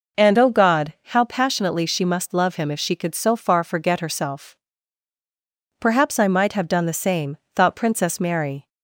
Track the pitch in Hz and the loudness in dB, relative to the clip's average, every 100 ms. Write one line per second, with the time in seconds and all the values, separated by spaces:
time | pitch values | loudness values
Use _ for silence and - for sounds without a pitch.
0 | _ - 208 202 254 220 190 160 175 _ | _ 2 4 6 4 6 4 4 -2 _
1 | - 240 240 - 262 - 190 165 165 - | -4 -2 0 0 -2 0 -2 -2 -4 -2
2 | 180 175 - 180 180 180 147 147 - 175 | -2 -2 -2 -2 -2 -2 -6 -4 -6 -4
3 | 170 - 220 226 - 175 170 170 175 175 | -4 -2 0 0 0 0 0 -4 -2 -2
4 | 160 - 147 139 - _ _ _ _ _ | -4 -6 -6 -8 -16 _ _ _ _ _
5 | _ _ _ _ _ _ _ _ 233 233 | _ _ _ _ _ _ _ _ 0 2
6 | 294 - 202 185 202 208 165 175 165 160 | 0 2 2 2 0 -2 -2 -2 -2 -2
7 | 196 175 143 156 _ - 185 - 226 220 | -2 -2 -4 -10 _ 0 0 2 -2 0
8 | 175 - 175 170 147 139 _ _ | -2 -2 -4 -2 -4 -8 _ _